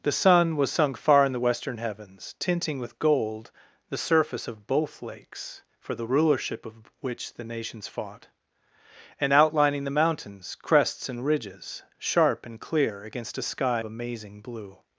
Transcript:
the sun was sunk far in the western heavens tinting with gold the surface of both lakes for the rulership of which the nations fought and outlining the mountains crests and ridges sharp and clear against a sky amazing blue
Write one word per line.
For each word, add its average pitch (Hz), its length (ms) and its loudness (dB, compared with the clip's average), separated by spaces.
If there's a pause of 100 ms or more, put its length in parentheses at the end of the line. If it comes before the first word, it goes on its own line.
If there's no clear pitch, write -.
the 147 80 0
sun 170 440 4
was 143 160 0
sunk 139 260 0
far 143 280 6
in 139 60 -2
the 127 80 -4
western 120 380 0
heavens 104 640 -8
tinting 170 400 -2
with 123 180 -8
gold 113 540 0 (400)
the 139 80 -6
surface 156 480 0
of 110 180 -12
both 143 380 -2
lakes - 580 -14 (180)
for - 140 -8
the 113 140 -6
rulership 151 580 0
of 110 260 -14 (100)
which - 340 -6
the 120 80 -10
nations 117 440 -8
fought 104 400 -10 (920)
and 139 120 0
outlining 147 520 4
the 139 80 -4
mountains 143 680 -2
crests - 480 2
and 123 160 -6
ridges 120 600 -4 (160)
sharp 151 480 2
and 113 120 -12
clear 110 440 -2
against 113 340 -8
a 131 60 -4
sky 123 400 -2
amazing 110 580 -8
blue 104 360 -10 (200)